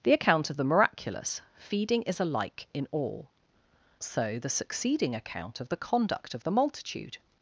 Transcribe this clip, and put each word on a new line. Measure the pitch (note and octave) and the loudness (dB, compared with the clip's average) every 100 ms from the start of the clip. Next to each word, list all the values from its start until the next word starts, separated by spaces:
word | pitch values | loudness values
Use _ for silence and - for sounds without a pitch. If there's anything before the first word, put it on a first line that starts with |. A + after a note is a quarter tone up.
The | - | 6
account | D4 - D#3+ D3+ | 6 6 4 2
of | D3 | 0
the | |
miraculous, | C3+ E3+ - - A#2 F#2+ - - - | 4 6 4 0 -8 -6 -6 -8 -12
feeding | - - G3+ G#3+ A#3 | -20 -4 -4 0 0
is | - F3+ | 0 -2
alike | F3 B2+ G2 - - | 0 0 -2 -8 -10
in | D3 C#3 | -6 -4
all: | D#3 C3 - - _ _ _ _ _ _ _ | -2 -2 -4 -12 _ _ _ _ _ _ _
so | - - A2 A#2 | -4 -2 0 -2
the | C3 | -2
succeeding | - - - B3 D4+ C#3+ | -4 -4 -4 0 2 0
account | A2+ - F2+ F2 - | -2 -6 -8 -8 -10
of | A#2+ | -6
the | F3 | -6
conduct | - A#3+ G#3+ - - | 0 2 2 -2 -4
of | B2 | -6
the | D#3+ | 0
multitude. | G#3+ C#4+ - - - - - _ _ | 2 0 -2 -10 -10 -10 -16 _ _